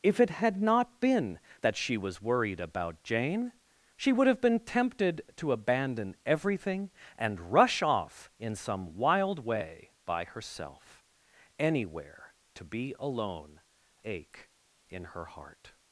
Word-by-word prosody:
If 205 +1 +4
it 245 - +7
had 220 -4 +1
not 240 +2 +3
been 245 - +2 0.2
that - - +3
she 120 - 0
was 95 -3 -6
worried 110 -5 0
about 85 0 -6
Jane, 165 - -1 0.4
she 270 - +3
would 265 +1 +6
have 255 -1 +4
been 230 -3 +4
tempted 230 -8 0
to 155 -4 -2
abandon 120 -3 0
everything 195 +4 0 0.3
and 100 -6 -4
rush - - +7
off - - 0
in 110 -1 -6
some 95 -4 -6
wild 195 - +3
way 110 -8 -5
by - - -2
herself, - - -13 0.6
anywhere 130 - -2 0.2
to - - -15
be 125 +4 -6
alone 95 - -6 0.4
ache - - -11 0.4
in 90 -2 -12
her 85 - -11
heart. - - -19
130 Hz, 135 wpm, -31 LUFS, -, 0.6 s, it